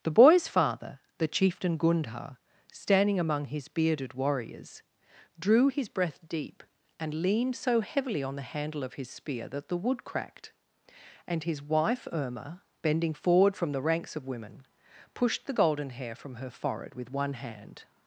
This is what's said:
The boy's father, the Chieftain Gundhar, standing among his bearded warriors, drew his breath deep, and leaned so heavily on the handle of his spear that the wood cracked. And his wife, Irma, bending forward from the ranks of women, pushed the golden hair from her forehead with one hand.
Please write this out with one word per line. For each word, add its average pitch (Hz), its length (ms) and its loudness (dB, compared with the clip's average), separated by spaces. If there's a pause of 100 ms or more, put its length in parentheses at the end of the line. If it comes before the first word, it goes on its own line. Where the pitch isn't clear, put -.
The 160 80 0
boy's 294 360 10
father, 135 520 -2 (200)
the 165 80 2
Chieftain 175 500 2
Gundhar, 139 600 0 (360)
standing 202 460 2
among 151 260 0
his 139 220 -6
bearded 143 480 0
warriors, 131 640 -4 (560)
drew 220 300 4
his 262 240 0
breath 175 360 -2
deep, - 380 -6 (380)
and 160 200 -2
leaned 226 360 0
so 240 240 2
heavily 226 420 -2
on 139 140 -6
the 131 120 -10
handle 151 320 -4
of 131 120 -6
his 131 160 -8
spear 117 400 -8
that 143 180 -8
the 175 100 -2
wood 240 280 -4
cracked. - 480 -10 (760)
And 165 160 -2
his 151 180 -4
wife, 156 520 0
Irma, 131 500 -6 (180)
bending 160 320 0
forward 185 440 4
from 151 160 -2
the 135 80 -2
ranks 160 340 -4
of 131 120 -8
women, 117 380 -10 (480)
pushed - 340 -2
the 262 60 -6
golden 156 380 2
hair 120 240 -8
from 131 220 -12
her 123 160 -10
forehead - 420 -6
with 123 160 -8
one 139 240 -4
hand. 110 520 -12 (200)